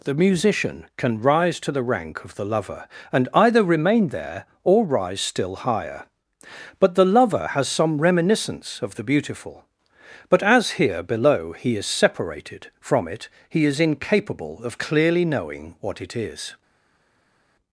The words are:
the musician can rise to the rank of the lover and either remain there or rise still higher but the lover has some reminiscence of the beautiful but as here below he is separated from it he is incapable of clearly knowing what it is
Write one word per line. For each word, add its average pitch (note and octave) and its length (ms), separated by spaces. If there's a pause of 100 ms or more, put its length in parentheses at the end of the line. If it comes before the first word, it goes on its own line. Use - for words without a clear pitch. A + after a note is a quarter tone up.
the C#3+ 120
musician F3+ 720 (100)
can A2+ 240
rise D3+ 380
to - 120
the C#3 120
rank G#2+ 420
of G#2 80
the G#2+ 120
lover G2+ 420 (240)
and C3 240
either A3 280
remain F3 440
there F2 380 (180)
or G#3 200
rise G2 380
still F#2 360
higher E2+ 480 (760)
but F#3 160
the F#3+ 100
lover F#3 440
has C3+ 200
some D#3+ 320
reminiscence F3 800
of G#2+ 140
the A2+ 80
beautiful A#2 600 (640)
but F3+ 140
as G#3 400
here F2+ 220
below A2 500
he A#2+ 240
is F#2+ 80
separated - 920
from A2+ 280
it F#2+ 220 (180)
he D#3+ 160
is C#3+ 160
incapable D3+ 840
of A#2+ 160
clearly E3 480
knowing E2 560
what G2 180
it F#2 160
is F2 400 (1160)